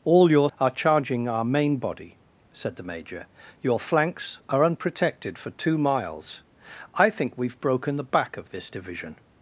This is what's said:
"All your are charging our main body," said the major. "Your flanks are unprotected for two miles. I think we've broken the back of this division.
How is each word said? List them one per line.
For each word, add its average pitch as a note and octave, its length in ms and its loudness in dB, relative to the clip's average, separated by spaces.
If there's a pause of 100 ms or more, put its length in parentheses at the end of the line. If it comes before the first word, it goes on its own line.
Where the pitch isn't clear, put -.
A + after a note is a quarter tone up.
"All F3 280 6
your D3 260 6
are C3 120 4
charging C3 580 0
our A2+ 160 -2
main C#3+ 340 2
body," F2 400 -8 (340)
said G2+ 240 -8
the F#2+ 80 -14
major. E2+ 440 -12 (320)
"Your A#2+ 180 0
flanks - 600 -2 (100)
are C#3 140 4
unprotected E3 760 -2
for - 120 -10
two D#3+ 280 -2
miles. A2+ 640 -2 (500)
I G#3 160 4
think - 260 -4
we've B2 240 -6
broken C#3 360 0
the C#3+ 80 -6
back - 340 -2
of - 120 -14
this F#2 200 -12
division. F#2+ 500 -12 (240)